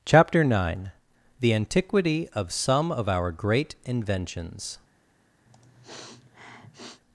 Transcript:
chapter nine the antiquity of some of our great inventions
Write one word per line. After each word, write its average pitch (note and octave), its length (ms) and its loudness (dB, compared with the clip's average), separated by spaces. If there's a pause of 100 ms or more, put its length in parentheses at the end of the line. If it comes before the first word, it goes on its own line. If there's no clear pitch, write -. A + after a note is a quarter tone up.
chapter D#3+ 400 6
nine F#2+ 500 0 (480)
the A#2 120 4
antiquity E3 800 0
of F#2+ 200 -4
some D3+ 400 0
of B2+ 180 -4
our F2+ 240 0
great G#2+ 540 -2
inventions G2 920 -6 (2250)